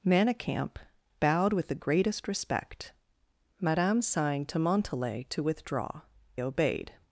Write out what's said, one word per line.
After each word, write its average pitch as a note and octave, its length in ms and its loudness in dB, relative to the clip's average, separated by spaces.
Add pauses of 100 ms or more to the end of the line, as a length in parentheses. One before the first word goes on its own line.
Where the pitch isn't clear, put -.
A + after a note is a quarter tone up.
Manicamp F#3 720 2 (420)
bowed E3+ 320 4
with F#3 160 0
the - 60 -4
greatest F#3 520 0
respect; - 680 -6 (680)
Madame F3 400 2
signed D3 480 0
to - 100 -2
Montalais C3+ 720 0
to - 160 -4
withdraw, D#3 580 -4 (380)
obeyed. C3+ 540 -2 (180)